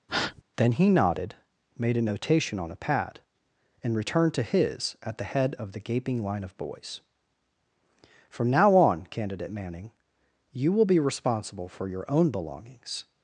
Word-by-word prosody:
Then 120 +2 +4
he 185 - +5
nodded, 185 -4 +3 0.4
made 120 0 0
a - - +1
notation 110 +2 0
on 85 -2 -7
a - - -12
pad - - -2 0.6
and 115 -2 -1
returned 160 +9 +1
to 130 - -1
his 100 - 0
at - - -8
the - - -6
head 135 +1 0
of 110 -4 -10
the 110 - -9
gaping 120 +3 -3
line 100 0 -4
of 95 0 -13
boys. - - -10 1.3
"From 120 - -1
now 190 +9 +7
on, 105 - +6
Candidate 100 -3 -7
Manning, 95 0 -10 0.6
you 140 +7 0
will 220 +2 +5
be 185 -3 +5
responsible 120 - -2
for 95 +1 -9
your 95 +3 -8
own 160 +3 +4
belongings." 100 - -8
115 Hz, 160 wpm, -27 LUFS, 100-145 Hz, 1.3 s, now